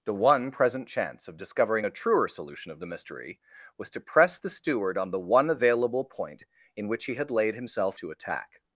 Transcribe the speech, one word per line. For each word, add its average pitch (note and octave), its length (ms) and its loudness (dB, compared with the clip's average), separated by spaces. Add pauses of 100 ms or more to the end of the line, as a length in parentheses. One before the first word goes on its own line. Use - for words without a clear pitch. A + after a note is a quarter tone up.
The G#2+ 120 -2
one B2+ 340 4
present B2+ 380 0
chance D#2 400 -4
of E2 100 -16
discovering G#2+ 480 0
a G2+ 80 -2
truer E3 380 2
solution D2+ 420 -10
of D#2 80 -12
the F2 80 -10
mystery D2+ 540 -12 (360)
was - 140 -12
to A2+ 100 -10
press F3 380 4
the F#3+ 100 -8
steward G2+ 480 -2
on F#2 140 -2
the F#2 80 -2
one B2 320 4
available A#2+ 540 2
point - 400 -10 (320)
in G#2 100 -6
which A2+ 200 -4
he B2 80 -4
had C#3 160 -6
laid A2 240 2
himself A2 440 -2
to E2+ 140 -10
attack. D#2 520 -8 (140)